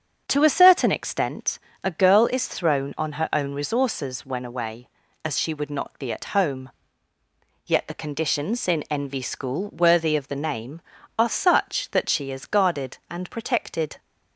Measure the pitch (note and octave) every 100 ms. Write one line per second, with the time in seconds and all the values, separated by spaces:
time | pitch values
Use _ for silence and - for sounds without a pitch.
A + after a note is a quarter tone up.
0 | _ _ - C#4 D4 - F#4 F4+ G#3 D#3
1 | - - B2 D3+ - - _ _ F#3+ E3
2 | F#3 G3+ A#3 B3+ - - E3+ C#3 C#3 -
3 | D#3 C#3+ D#3+ D3+ C#3 C#3 C#3+ A#3+ C4 -
4 | C3+ B2+ C3 B2+ B2 B2 A2+ A2+ B2 _
5 | _ _ D#3 - - D3 C#3+ C#3+ - _
6 | B2+ A2+ - G3+ E3 C3 C3 _ _ _
7 | _ _ _ _ _ _ - D#3+ - -
8 | D3+ C#3+ D#3+ - D3+ A#3+ - E3 - C#3+
9 | C#3 C3+ B2+ - C3 C#3 G#3 - E3+ E3+
10 | D#3+ D3+ C3 C#3 D#3 A#2+ A#2 D#3+ _ -
11 | - - A#3 - F#4 D4 - - - F#3+
12 | - - C3+ C3+ - G#3 F#3+ D3 C3 -
13 | _ F3 F3+ - - C4+ - - D#3 -
14 | _ _ _